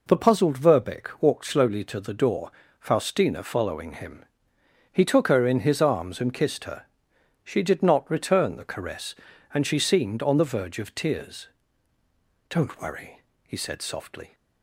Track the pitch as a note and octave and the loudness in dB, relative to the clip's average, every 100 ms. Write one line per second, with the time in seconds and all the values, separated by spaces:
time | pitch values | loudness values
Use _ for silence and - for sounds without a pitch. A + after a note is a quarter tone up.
0 | - F3+ - G#3 F3 B2+ D#3+ C#3+ G2+ E2 | 2 4 4 4 2 4 6 6 2 -10
1 | - - D3+ - - D3+ B2 G#2 G2+ G#2 | -14 0 2 2 -2 2 2 0 -6 -8
2 | G2+ G#2 C3 F2+ E2 - _ _ - G#2+ | -8 0 0 0 -8 -18 _ _ 0 0
3 | - - F3+ E2 - A#2+ G#2 D#2 D#2+ D2 | 0 0 0 0 -4 -2 -2 -4 -10 -12
4 | E2+ C2+ _ _ _ _ _ _ _ - | -14 -16 _ _ _ _ _ _ _ 0
5 | F#3 C4+ - C3+ B2 B2+ D3 C#3+ D3+ G2 | 4 4 4 4 4 2 2 2 2 2
6 | F2+ F2+ D3+ - C#3+ - - - _ _ | -4 -4 -4 -2 -4 -2 -12 -14 _ _
7 | _ _ _ _ - G3+ F#3 F#3+ F#3 D3 | _ _ _ _ -6 -2 0 2 4 4
8 | - D#3+ - F#3+ B2 D#2 F2 - F2 D2+ | 2 -6 0 2 2 -4 -12 -10 -10 -10
9 | - - - - _ D3 C#3+ D3+ - G3 | -14 -16 -20 -20 _ -4 -2 -2 2 0
10 | G#2 A2+ C#3 C#3+ D#3 G#2+ F2+ G2 A2 - | 0 -2 0 2 2 -2 -6 -10 -10 -6
11 | D#3+ F2+ - - - _ _ _ _ _ | -4 -6 -8 -18 -20 _ _ _ _ _
12 | _ _ _ _ _ F3 D3 - D#2+ C#2+ | _ _ _ _ _ -2 -2 -4 -10 -10
13 | - - _ _ _ G2 - D2+ - D2+ | -16 -20 _ _ _ -10 -10 -10 -8 -10
14 | - - - _ _ _ | -12 -18 -20 _ _ _